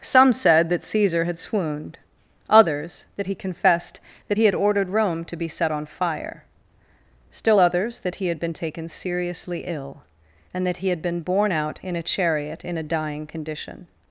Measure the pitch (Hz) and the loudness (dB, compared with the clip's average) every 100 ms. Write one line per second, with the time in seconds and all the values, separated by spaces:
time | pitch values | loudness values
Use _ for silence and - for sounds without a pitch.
0 | - 262 269 - 185 160 170 170 - 220 | 4 6 6 6 4 4 4 -2 0 2
1 | 202 165 165 170 - 214 160 151 165 - | 2 2 -2 -4 -4 -2 -2 -4 -8 -16
2 | _ _ _ _ - 214 180 147 170 - | _ _ _ _ 4 6 6 0 -6 -12
3 | - - 185 190 190 175 190 170 - - | -14 -8 -6 -4 -6 2 2 2 -2 -16
4 | - - _ 208 220 175 202 202 180 208 | -20 -20 _ 4 4 4 2 2 0 0
5 | 208 165 165 160 165 - 160 151 151 - | 0 -2 -6 -6 -6 -2 -2 -2 -6 -4
6 | 175 156 - 160 _ _ _ _ _ _ | -2 -2 -8 -12 _ _ _ _ _ _
7 | _ _ _ - 226 208 175 175 226 233 | _ _ _ -2 4 6 6 4 -2 -4
8 | 185 - 185 170 170 165 160 160 165 - | -6 -2 -4 -2 -4 -4 -6 -6 -8 -6
9 | 185 180 175 170 - 170 - 156 139 139 | -4 -2 -4 -6 -6 -6 -4 -6 -6 -12
10 | _ _ _ _ _ 185 180 175 185 175 | _ _ _ _ _ -2 -2 0 -2 -2
11 | 175 175 165 185 208 165 151 - 185 175 | -2 -4 0 0 2 0 -2 -6 -6 -4
12 | 165 - 175 151 147 156 - 170 156 160 | -2 0 0 0 -4 -8 -6 -6 -2 -2
13 | 151 147 151 160 156 151 - - 180 _ | -2 -6 -8 -8 -8 -8 -10 -14 -18 _
14 | _ | _